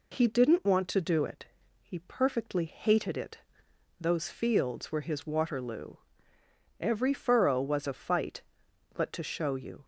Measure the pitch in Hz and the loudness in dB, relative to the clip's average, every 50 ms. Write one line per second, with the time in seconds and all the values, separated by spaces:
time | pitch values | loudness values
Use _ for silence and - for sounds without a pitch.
0 | _ _ - - 240 220 - 240 247 277 330 359 _ 202 190 185 190 - - 196 | _ _ 0 2 2 2 6 4 6 6 6 4 _ 2 2 2 2 0 -2 -2
1 | 160 - 170 156 143 - - _ - - _ _ _ _ _ _ _ _ 190 170 | 0 2 0 0 0 -2 -6 _ -18 -20 _ _ _ _ _ _ _ _ -10 -10
2 | _ - - - 262 269 - 233 - _ - 180 165 160 - - - 220 220 220 | _ -14 -2 0 0 0 0 -2 -6 _ -4 -4 -4 -4 -8 -4 4 4 4 4
3 | - 202 143 135 107 - - - _ _ _ _ _ _ _ _ _ _ _ _ | 4 -2 -4 -4 -6 -8 -12 -20 _ _ _ _ _ _ _ _ _ _ _ _
4 | 160 165 175 165 - - - - - 240 233 185 139 127 123 131 - - - 156 | 0 0 0 0 -2 -8 -6 -2 0 2 2 2 2 0 -4 -6 -8 -6 -6 -4
5 | - 165 151 139 - 156 151 156 160 - 156 131 127 120 113 87 76 - - _ | -2 -4 -6 -4 -4 -4 -2 -2 0 0 -2 -6 -4 -6 -6 -6 -8 -10 -14 _
6 | _ _ _ _ _ _ _ _ _ _ _ _ _ _ _ _ - 208 233 202 | _ _ _ _ _ _ _ _ _ _ _ _ _ _ _ _ -2 -2 0 0
7 | 247 269 277 - - - 247 240 196 147 131 127 139 139 147 147 - 143 131 - | 0 -2 -2 -2 0 2 4 4 4 4 2 0 0 -2 -2 -2 -2 -4 -8 -8
8 | - - 180 165 - - - - - _ _ _ _ _ _ _ _ _ _ - | -4 -2 -2 0 0 -4 -8 -14 -18 _ _ _ _ _ _ _ _ _ _ -4
9 | 160 - - - 156 - - - 165 143 135 131 123 95 - - 139 | -4 -4 -4 -10 -8 -8 -6 -4 -2 -2 -2 -4 -6 -10 -14 -14 -16